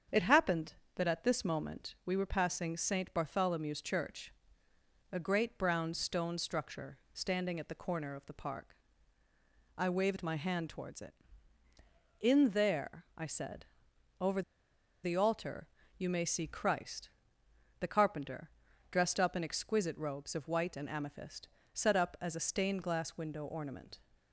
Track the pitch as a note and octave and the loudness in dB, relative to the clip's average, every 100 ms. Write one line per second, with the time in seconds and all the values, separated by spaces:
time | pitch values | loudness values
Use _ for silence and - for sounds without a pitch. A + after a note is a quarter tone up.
0 | _ G#3+ F3+ D4+ D#4 E3 D#3 - _ - | _ 2 6 6 6 0 -2 -12 _ -2
1 | F3 E3 A#3+ B3 F3+ D#3 D3+ D#3 - - | 0 2 2 2 0 -2 -2 -8 -12 -10
2 | - F#3+ G3 G3 F3+ - E3 E3 - F#3+ | -2 -2 0 0 0 0 -4 -2 -2 -2
3 | F#3 F3+ D#3 G3 F#3 E3+ D3+ D3+ - F3+ | -2 -2 0 0 2 0 -2 -4 -2 -2
4 | - - - - _ - _ _ _ _ | -2 -8 -16 -20 _ -20 _ _ _ _
5 | _ F#3 D#3+ G3+ A#3 - F#3 E3+ E3 E3 | _ -6 2 2 2 0 2 2 0 -2
6 | - F3+ E3+ E3+ - E3 - - C3+ C#3 | -2 0 0 -2 -2 -2 -4 -10 -12 -14
7 | _ - - F3+ F3+ E3+ D3+ D#3+ - E3+ | _ -8 -2 0 0 -4 -6 -8 -2 -2
8 | D3 C#3 - C#3+ C#3+ C3 - - _ _ | -2 -8 -12 -8 -6 -8 -10 -20 _ _
9 | _ _ _ _ _ _ _ - F3+ F3+ | _ _ _ _ _ _ _ -2 0 2
10 | F#3+ F#3+ E3+ D#3+ F3 F3 D#3+ - - - | 2 0 -2 -2 0 -2 -2 -8 -10 -10
11 | G2+ _ _ - - _ _ - - _ | -14 _ _ -20 -20 _ _ -20 -20 _
12 | _ _ A3+ C#4 C#4 F#3+ G#3 D3+ - E3 | _ _ 6 8 8 6 4 2 -2 -12
13 | _ - D#3+ - C#3 - - _ _ _ | _ -10 -8 -6 -6 -8 -16 _ _ _
14 | _ _ F#3 F#3+ F3+ _ _ _ _ _ | _ _ 0 0 -4 _ _ _ _ _
15 | F3+ F3 G#3+ A3 D3 - - _ - - | -2 4 4 2 -6 -10 -14 _ -20 -4
16 | F#3 F3 E3+ - D#3+ - G3+ D#3 - - | -2 0 0 -2 -4 0 0 0 -2 -12
17 | - _ _ _ _ - _ _ F3+ - | -14 _ _ _ _ -20 _ _ 0 4
18 | G3+ D#3 C#3+ B2+ E3 - _ _ _ F#3 | 4 4 -8 -10 -14 -20 _ _ _ 2
19 | F3+ - F3+ F3+ E3 - - A3 E3+ - | 2 4 2 2 -4 -6 0 0 0 -2
20 | D3+ C#3 C#3 D#3+ C#3+ E3 F3 - C#3+ D3+ | -4 -4 -6 -8 0 0 0 -4 -6 -4
21 | C#3+ - - - - _ _ - A3 G3 | -6 -8 -12 -14 -18 _ _ 0 4 4
22 | F3 - F3 D#3+ - - F#3+ F#3+ F3 E3 | 2 -2 -6 -4 -4 0 0 0 -2 -2
23 | E3 - D#3+ D3+ D3 D#3+ D3 A2 - - | -2 -6 -6 -6 -6 -6 -6 -8 -14 -20
24 | _ _ _ | _ _ _